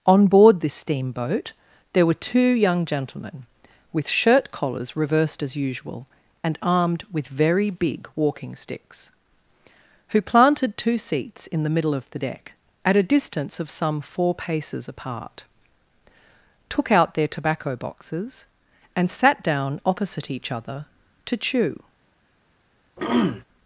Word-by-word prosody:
On 190 +2 +8
board 195 0 +9
this 150 -3 -1
steamboat, 130 -5 -3 0.4
there 175 -2 +5
were 165 - +3
two 250 +5 +2
young 180 -7 +2
gentlemen, 140 -2 -7 0.5
with 155 -3 -3
shirt 255 +4 +4
collars 125 -3 -5
reversed 155 0 0
as 140 0 -5
usual, 130 -2 -6 0.4
and 160 -2 -2
armed 175 -1 +1
with 155 -6 -4
very 160 +9 +2
big 175 -3 -4
walking 145 - -2
sticks; - - -11 1.0
who 215 -1 +3
planted 255 +1 +5
two 230 0 0
seats 230 +1 -5
in 160 -4 -2
the 150 - -1
middle 155 -2 0
of 130 -3 -7
the - - -8
deck, - - -8 0.3
at 190 +2 +4
a 200 - +2
distance 270 - 0
of 165 -3 -6
some 155 -2 -2
four 175 +3 -1
paces 160 -3 -5
apart; - - -11 1.2
took 290 -5 -2
out 170 -5 +5
their 155 -1 +1
tobacco 155 -4 -3
boxes; 175 - -9 0.5
and 180 0 +1
sat 270 +8 +4
down 140 -3 -2
opposite 185 -5 -2
each 135 -2 -6
other, 135 +4 -9 0.4
to 245 - -3
chew. 250 -4 -1
165 Hz, 135 wpm, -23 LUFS, 145-200 Hz, 1.2 s, board